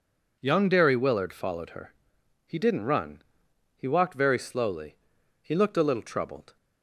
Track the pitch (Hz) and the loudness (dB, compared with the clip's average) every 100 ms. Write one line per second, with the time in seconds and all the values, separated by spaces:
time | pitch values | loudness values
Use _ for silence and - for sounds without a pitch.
0 | _ _ _ _ 127 170 202 180 156 127 | _ _ _ _ 0 2 4 4 6 4
1 | 135 107 90 - 98 85 82 - - _ | 2 0 -2 -6 -6 -6 -10 -14 -16 _
2 | _ _ _ _ _ 165 226 170 110 139 | _ _ _ _ _ -2 0 0 -2 -2
3 | 78 76 _ _ _ _ _ _ 131 160 | -2 -14 _ _ _ _ _ _ -2 0
4 | 180 131 139 123 - 127 113 85 76 _ | 0 0 0 0 -2 -4 -2 -4 -12 _
5 | _ _ _ _ _ 160 208 170 151 117 | _ _ _ _ _ 0 2 2 0 0
6 | - 104 80 69 - _ _ _ | -4 -6 -6 -10 -18 _ _ _